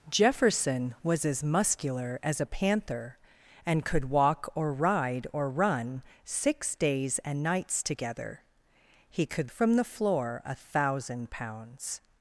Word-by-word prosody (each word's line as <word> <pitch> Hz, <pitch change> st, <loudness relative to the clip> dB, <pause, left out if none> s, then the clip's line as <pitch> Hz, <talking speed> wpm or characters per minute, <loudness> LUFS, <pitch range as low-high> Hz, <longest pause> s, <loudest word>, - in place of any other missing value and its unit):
Jefferson 155 Hz, -, +4 dB
was 165 Hz, -2 st, +2 dB
as 145 Hz, -2 st, 0 dB
muscular 140 Hz, -7 st, +1 dB
as 155 Hz, -1 st, 0 dB
a -, -, +1 dB
panther 195 Hz, -, -2 dB, 0.5 s
and 160 Hz, -3 st, +1 dB
could 150 Hz, -6 st, -1 dB
walk 145 Hz, +1 st, +4 dB
or 155 Hz, -1 st, -1 dB
ride 135 Hz, -6 st, +1 dB
or 145 Hz, -2 st, -1 dB
run 130 Hz, -, 0 dB, 0.2 s
six 290 Hz, +1 st, 0 dB
days 135 Hz, -5 st, +1 dB
and 145 Hz, 0 st, -4 dB
nights 180 Hz, +3 st, +1 dB
together. 125 Hz, -7 st, -5 dB, 0.7 s
He 165 Hz, -, 0 dB
could 150 Hz, -5 st, -4 dB
from 230 Hz, -, +3 dB
the 245 Hz, -, +5 dB
floor 180 Hz, -, -1 dB
a 135 Hz, -, -6 dB
thousand 130 Hz, -6 st, -2 dB
pounds. 115 Hz, +2 st, -8 dB
145 Hz, 135 wpm, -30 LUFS, 125-170 Hz, 0.7 s, the